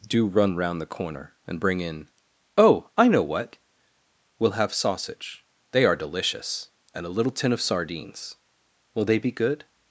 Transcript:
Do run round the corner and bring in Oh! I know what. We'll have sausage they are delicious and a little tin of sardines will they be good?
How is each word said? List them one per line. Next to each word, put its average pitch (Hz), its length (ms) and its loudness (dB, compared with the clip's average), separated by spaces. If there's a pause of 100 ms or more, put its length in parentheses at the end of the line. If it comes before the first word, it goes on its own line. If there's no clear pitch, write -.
Do 113 200 2
run 98 280 4
round 87 260 -2
the 76 40 -6
corner - 480 -10 (140)
and 85 120 -8
bring 92 200 0
in 80 280 -8 (500)
Oh! 196 400 6
I 233 100 6
know 156 160 4
what. 80 340 -6 (800)
We'll 113 120 2
have 104 220 -2
sausage - 680 -6 (280)
they 127 140 4
are 87 100 4
delicious - 760 -6 (240)
and 85 120 -8
a 85 40 -8
little 113 220 -2
tin 127 220 0
of 113 80 -4
sardines 85 720 -6 (580)
will 110 120 -2
they 110 120 2
be 120 140 -2
good? 123 320 -2 (260)